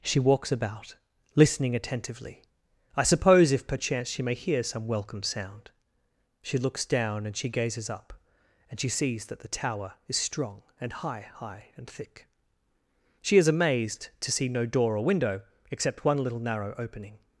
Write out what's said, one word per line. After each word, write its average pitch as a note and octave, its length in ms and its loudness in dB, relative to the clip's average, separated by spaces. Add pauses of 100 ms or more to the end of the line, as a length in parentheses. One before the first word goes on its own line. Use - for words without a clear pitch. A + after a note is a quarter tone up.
She - 160 0
walks C3+ 320 2
about, A2 440 -6 (400)
listening C#3+ 400 6
attentively, A#2 680 -8 (560)
I C#3 60 2
suppose, F3 480 8
if C3+ 160 0
perchance B2+ 400 -2
she - 160 -6
may B2 100 0
hear B2+ 300 0
some A2+ 240 -6
welcome G#2 340 -4
sound. G2+ 480 -8 (720)
She - 160 -4
looks B2+ 280 -2
down G#2+ 420 0
and G#2 100 -8
she C3 120 -4
gazes A#2 380 -4
up, - 240 -10 (580)
and - 100 -14
she C3 100 -2
sees A#2+ 380 -2
that - 140 -12
the - 60 -16
tower G#2 460 -6 (140)
is C3 100 -4
strong G#2 460 -4 (180)
and A#2+ 100 -6
high A#2+ 440 -8
high G#2 400 -12
and A#2+ 120 -14
thick. - 400 -16 (960)
She - 160 4
is E3 100 8
amazed D3+ 600 0 (120)
to - 100 -4
see C3 180 0
no A#2+ 160 0
door A#2 320 2
or G#2+ 80 0
window, B2+ 380 0 (260)
except - 340 -4
one C#3+ 180 2
little A#2+ 180 -2
narrow A2 400 -4
opening. G#2+ 400 -10 (200)